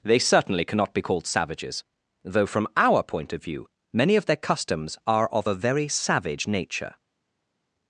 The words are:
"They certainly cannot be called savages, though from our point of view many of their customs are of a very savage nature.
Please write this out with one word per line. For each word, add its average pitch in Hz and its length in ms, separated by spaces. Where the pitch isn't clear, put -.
"They 113 160
certainly 104 460
cannot 104 280
be 98 80
called 90 260
savages, 76 560
though 95 240
from 107 280
our 196 280
point - 300
of 82 100
view 71 240
many 147 220
of 208 100
their 156 140
customs 80 680
are 110 240
of 107 200
a 101 80
very 131 320
savage 95 600
nature. - 480